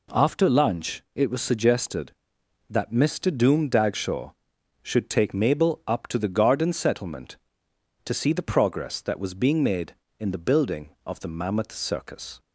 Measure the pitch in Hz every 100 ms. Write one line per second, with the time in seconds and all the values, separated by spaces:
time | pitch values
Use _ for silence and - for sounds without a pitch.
0 | _ - 151 - 185 131 139 85 - -
1 | _ - 127 120 - 113 117 120 - 87
2 | 69 _ _ _ _ _ _ 107 - 113
3 | 151 - 190 135 120 151 147 117 107 -
4 | - 71 62 _ _ _ _ _ - 123
5 | - - 107 98 113 143 165 - - 120
6 | - 120 101 92 110 143 165 170 156 104
7 | 90 71 62 - _ _ _ _ _ _
8 | - 120 139 156 - - 101 82 67 -
9 | - - 95 92 127 160 131 92 85 _
10 | _ _ 107 90 85 147 123 78 73 _
11 | - 92 90 82 90 107 107 - - 78
12 | - - - - _